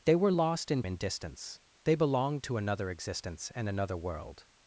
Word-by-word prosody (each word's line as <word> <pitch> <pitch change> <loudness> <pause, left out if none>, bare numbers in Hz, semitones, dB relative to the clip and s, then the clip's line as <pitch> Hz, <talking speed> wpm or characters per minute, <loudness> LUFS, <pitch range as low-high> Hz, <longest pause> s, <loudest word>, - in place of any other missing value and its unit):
They 160 - +9
were 200 +3 +6
lost 165 -3 +2
in 140 -4 +3
and 90 -1 -4
distance; - - -5 0.2
they 155 - +6
belonged 140 -3 +2
to 125 - -2
another 100 -3 -1
existence 85 -4 -6
and 115 -4 -3
another 100 -2 -2
world. 85 -2 -8
125 Hz, 180 wpm, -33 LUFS, 95-160 Hz, 0.2 s, They